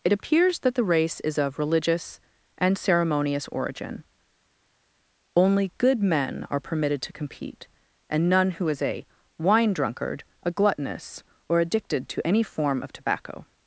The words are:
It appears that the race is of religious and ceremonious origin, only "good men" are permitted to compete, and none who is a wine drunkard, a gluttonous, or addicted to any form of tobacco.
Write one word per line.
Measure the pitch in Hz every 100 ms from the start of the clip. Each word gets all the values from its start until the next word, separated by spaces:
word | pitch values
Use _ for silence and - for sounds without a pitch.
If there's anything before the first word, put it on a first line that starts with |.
It | 185
appears | 202 - 311 359 349
that | 254
the | 247
race | 202 165 165 -
is | 156 151
of | 139 139
religious | 151 165 160 170 - - _ _ _ -
and | 185
ceremonious | 196 - 170 170 147 147 143 -
origin, | 131 123 - - - - _ _ _ _ _ _ _ _ _ _ _ _ 175
only | 190 196 196 _
"good | 254 254
men" | 202 156 131 - -
are | 143
permitted | - 156 147 143
to | -
compete, | - 151 - - - - _ _ _ _
and | 156 175
none | 185 185 175
who | 165
is | 147
a | 135 101 - _ _ -
wine | 165 220 226
drunkard, | 170 123 123 131 147 - _
a | 180
gluttonous, | 175 202 - 131 87 - - _ _ _
or | 170
addicted | 170 220 _ 139 127
to | - 165
any | 214
form | 220 - 147 135
of | -
tobacco. | - - 85 - - - _